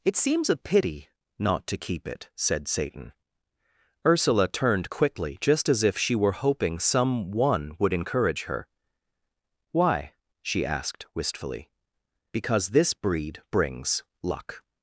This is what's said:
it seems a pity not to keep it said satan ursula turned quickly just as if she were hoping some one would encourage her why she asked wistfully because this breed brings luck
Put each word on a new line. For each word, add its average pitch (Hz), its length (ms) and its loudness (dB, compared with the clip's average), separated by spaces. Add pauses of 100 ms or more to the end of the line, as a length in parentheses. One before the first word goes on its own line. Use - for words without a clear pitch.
it 190 140 2
seems 311 320 2
a 170 80 2
pity 82 520 -2 (280)
not 98 300 0
to 98 100 -4
keep 85 300 -6
it - 280 -12
said 76 320 -2
satan 69 460 -6 (920)
ursula 135 420 4
turned 101 440 0
quickly 82 520 -2
just 151 260 2
as 113 160 4
if 104 140 4
she - 180 0
were 101 280 2
hoping 95 360 0
some 123 520 0
one 101 480 0
would 98 120 4
encourage 87 520 0
her - 260 -8 (1040)
why 143 400 0 (280)
she 80 240 -2
asked 71 480 -6
wistfully 67 560 -8 (640)
because 113 380 -2
this 147 240 4
breed 78 480 -4 (100)
brings 65 520 -2 (200)
luck - 400 -8 (200)